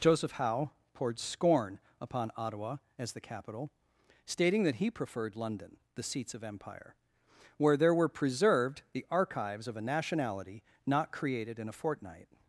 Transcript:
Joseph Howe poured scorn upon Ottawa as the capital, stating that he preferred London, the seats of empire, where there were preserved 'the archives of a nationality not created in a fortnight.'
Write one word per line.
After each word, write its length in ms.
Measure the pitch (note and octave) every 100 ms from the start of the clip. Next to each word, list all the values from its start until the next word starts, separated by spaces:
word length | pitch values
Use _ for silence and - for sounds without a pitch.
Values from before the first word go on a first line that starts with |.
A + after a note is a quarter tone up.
Joseph 300 | E3 D#3+ D#3
Howe 400 | - B2 A#2 D3+ _ _
poured 240 | - B2 A2+
scorn 600 | - - F3 D3+ G2+ G2 _ _
upon 320 | A#2+ B2+ A2 -
Ottawa 400 | A2+ G#2 A2 C#3+ _ -
as 140 | A#2+
the 80 | A2+
capital, 500 | - G#2+ G#2 G#2+ D3+ _ _ _ _ _
stating 400 | - - F3 G#3+
that 120 | F3+ A#2
he 140 | A3
preferred 460 | - C3+ B2 A2 G#2+
London, 400 | A2+ G#2 F2+ - _ -
the 60 |
seats 320 | A#2+ C#3+ A2+
of 80 | A#2
empire, 540 | G#2+ G2+ - G2 - _ _ _ _ _ - _
where 180 | D3 C#3+
there 180 | E3
were 140 | E3+ E3
preserved 760 | - C#3+ B2+ G#3 D3 B2 C#3+ _
'the 120 | C3+ -
archives 580 | E3+ F#3 C3 G#2 G#2 A2+
of 80 | A2
a 60 |
nationality 840 | A2 D#3 D3+ D#3+ B2 G2 F2+ G#2+ _ _ -
not 260 | C#3+ D#3+
created 480 | - D3 B2+ A2 A2+
in 80 | A2
a 60 |
fortnight.' 560 | - D#3+ D3 F#2+ E2 F2+ _